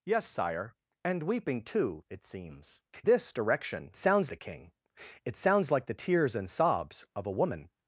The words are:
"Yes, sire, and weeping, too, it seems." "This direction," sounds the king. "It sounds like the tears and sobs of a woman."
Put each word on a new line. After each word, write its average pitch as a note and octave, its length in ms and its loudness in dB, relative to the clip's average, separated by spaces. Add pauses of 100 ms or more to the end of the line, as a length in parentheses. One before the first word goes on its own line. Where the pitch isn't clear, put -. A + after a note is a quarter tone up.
"Yes, G#3 220 0
sire, F2 500 -4 (300)
and F3+ 160 2
weeping, D#3 420 0
too, G#2 460 -2
it - 160 -14
seems." D#2+ 560 -12 (200)
"This - 300 4
direction," - 680 -2
sounds F#3+ 340 4
the - 140 -10
king. D#2+ 300 -14 (520)
"It - 120 -6
sounds F#3+ 340 4
like C3+ 160 2
the A2+ 80 -4
tears D#3+ 400 2
and F#2+ 160 -4
sobs G2+ 640 0
of G2+ 140 -6
a G2 80 -4
woman." A2+ 340 -2 (180)